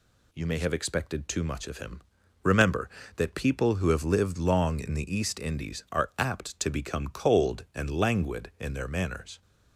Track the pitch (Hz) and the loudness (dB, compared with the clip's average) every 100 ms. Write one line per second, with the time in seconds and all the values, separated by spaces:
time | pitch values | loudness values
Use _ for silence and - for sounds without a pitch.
0 | _ _ _ - 82 80 85 82 - 85 | _ _ _ -6 -2 0 0 -2 -2 -4
1 | - 80 71 - 82 67 - 71 55 60 | -4 -6 -4 -4 -2 -4 -10 -10 -12 -12
2 | _ _ _ _ 92 98 104 - - - | _ _ _ _ 4 6 6 4 -6 -12
3 | - - 82 - 131 131 120 101 92 78 | -14 -2 -2 0 0 2 2 4 4 2
4 | 80 101 98 85 85 92 82 80 - 78 | 4 2 2 0 2 4 2 0 -2 -4
5 | 71 101 110 - 80 76 52 - - - | -2 -2 -2 -4 -4 -4 -6 -10 -6 -2
6 | - - 131 - - - - 73 71 76 | -2 -2 -2 -2 -10 -4 -4 -2 -4 -4
7 | 69 - 147 104 67 60 - 67 73 76 | -4 0 4 6 4 -2 -10 -8 -4 0
8 | 110 113 73 60 - _ 71 67 65 82 | 2 2 0 -4 -10 _ -6 -6 -4 -4
9 | 90 - - - _ _ _ | -4 -6 -14 -20 _ _ _